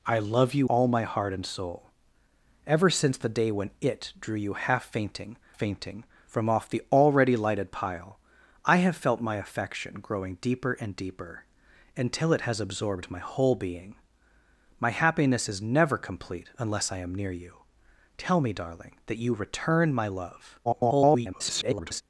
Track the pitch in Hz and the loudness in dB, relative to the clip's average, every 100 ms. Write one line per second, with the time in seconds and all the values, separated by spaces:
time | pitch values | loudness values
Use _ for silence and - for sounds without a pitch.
0 | - 117 104 117 127 143 127 120 123 120 | 2 0 2 4 4 4 2 4 4 2
1 | 107 - 101 95 90 - 90 87 _ _ | 0 -2 -2 -4 -8 -8 -8 -8 _ _
2 | _ _ _ _ _ _ - 156 180 - | _ _ _ _ _ _ -2 2 4 4
3 | 143 131 117 107 113 101 98 _ 131 107 | 0 0 -2 0 0 0 -4 _ -2 -2
4 | - - - 107 101 92 - 123 - 117 | -12 -12 -6 -4 -4 -4 -2 -2 -2 -6
5 | 104 - 98 117 _ - 110 95 - 101 | -6 -8 -14 -16 _ -6 -4 -4 -10 -14
6 | - _ _ 120 113 110 - 113 - 139 | -18 _ _ -2 0 0 0 -6 2 6
7 | 147 139 127 120 107 101 95 - 98 87 | 6 6 4 4 2 -2 -4 -6 -6 -6
8 | 90 - _ _ _ _ - 180 180 160 | -12 -20 _ _ _ _ 2 4 4 2
9 | 139 117 113 104 95 - 98 - - 101 | 0 0 0 -4 -6 -8 -6 -8 -10 -12
10 | - 101 95 90 123 123 131 120 107 92 | -6 -6 -4 -4 -2 -2 -2 -4 -6 -6
11 | 95 - 87 85 _ _ _ - _ - | -10 -10 -16 -16 _ _ _ -20 _ -4
12 | 123 - 160 143 - 107 101 98 107 95 | -4 0 2 2 0 -4 -4 -4 -4 -4
13 | - 90 - - 131 117 95 87 95 113 | -8 -12 -8 2 2 2 -2 -8 -14 -20
14 | _ _ _ _ _ _ _ _ 117 - | _ _ _ _ _ _ _ _ -2 2
15 | 160 160 139 123 - 98 107 139 165 117 | 0 4 2 2 0 -6 0 2 4 0
16 | - 92 - 87 - - 113 104 - 95 | -4 -10 -8 -10 -12 -6 -4 -2 -4 -6
17 | 87 92 98 90 87 - _ _ _ _ | -6 -6 -6 -8 -12 -20 _ _ _ _
18 | _ - - 180 127 95 85 85 - _ | _ -12 0 2 2 -2 -8 -10 -18 _
19 | - 113 120 107 101 - - 165 165 127 | -8 -2 -2 -2 -4 -4 2 4 4 2
20 | 107 95 87 - - - - 117 120 143 | -2 -4 -8 -12 -20 -6 -2 2 4 6
21 | 139 147 110 - - - 113 101 82 - | 6 6 0 -6 -4 -2 -2 -4 -4 -8